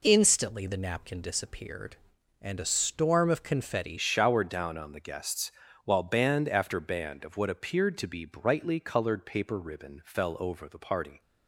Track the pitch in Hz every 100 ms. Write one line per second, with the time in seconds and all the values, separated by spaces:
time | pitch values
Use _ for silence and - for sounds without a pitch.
0 | 220 214 202 - 107 110 95 98 92 85
1 | - 92 87 - - - - 98 104 -
2 | _ _ _ _ 98 95 117 - - -
3 | 160 170 170 160 - 139 - 98 87 82
4 | - - 110 120 90 90 87 80 76 73
5 | 73 71 - - - _ - - - 95
6 | 87 117 131 147 147 101 95 90 78 87
7 | 78 71 78 101 101 90 - 175 196 165
8 | 95 85 80 - 113 151 156 165 - 120
9 | 113 104 - 104 98 104 85 76 71 73
10 | - - 90 82 92 85 76 85 - 92
11 | 73 71 _ _